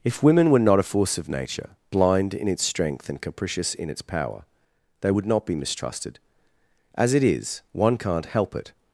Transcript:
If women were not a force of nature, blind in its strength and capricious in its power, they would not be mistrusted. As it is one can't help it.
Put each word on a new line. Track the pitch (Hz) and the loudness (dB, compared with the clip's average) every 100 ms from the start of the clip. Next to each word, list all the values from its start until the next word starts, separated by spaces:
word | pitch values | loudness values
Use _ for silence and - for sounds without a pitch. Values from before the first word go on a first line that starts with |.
If | 123 - | -4 4
women | 147 170 165 | 6 6 6
were | 131 | 6
not | 110 98 | 6 4
a | |
force | - 101 98 - | 4 0 0 -2
of | 76 | -6
nature, | 69 65 - - _ _ | -6 -6 -10 -12 _ _
blind | 95 92 95 98 | 2 4 4 0
in | 98 101 | -4 -4
its | 90 | -2
strength | - - 80 67 - | -4 -2 -4 -4 -10
and | 71 | -10
capricious | 87 - 92 - 87 | -10 -8 -8 -6 -6
in | - 82 | -6 -8
its | - | -10
power, | - 85 64 52 - _ _ _ _ _ | -8 -6 -6 -8 -18 _ _ _ _ _
they | 98 | 0
would | 101 101 | 0 2
not | 110 - | -2 0
be | 80 | -6
mistrusted. | 67 - 62 - - - _ _ _ _ _ _ _ - | -6 -8 -8 -8 -12 -14 _ _ _ _ _ _ _ -2
As | 120 | 2
it | 139 | 4
is | 127 65 50 - _ | 2 2 -4 -14 _
one | 87 110 120 | 0 0 2
can't | 104 82 - | -2 -4 -2
help | 113 98 - | -2 -2 -6
it. | - _ _ | -12 _ _